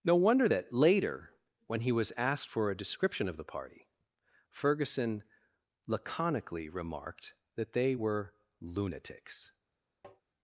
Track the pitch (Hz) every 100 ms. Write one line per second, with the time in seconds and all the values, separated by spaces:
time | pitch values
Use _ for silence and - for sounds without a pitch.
0 | 180 175 190 262 233 98 - 117 156 202
1 | 101 69 80 _ _ _ _ 113 120 117
2 | 110 - 123 143 - 113 104 95 101 -
3 | 185 - 95 80 78 73 65 - _ _
4 | _ _ _ _ _ - 143 147 139 -
5 | 117 107 - _ _ _ _ _ - 110
6 | - - 170 131 - 82 78 90 85 76
7 | 80 - - _ _ - 113 123 131 127
8 | 107 107 101 _ _ _ 87 90 98 69
9 | - - - - - _ _ _ _ _
10 | - _ _ _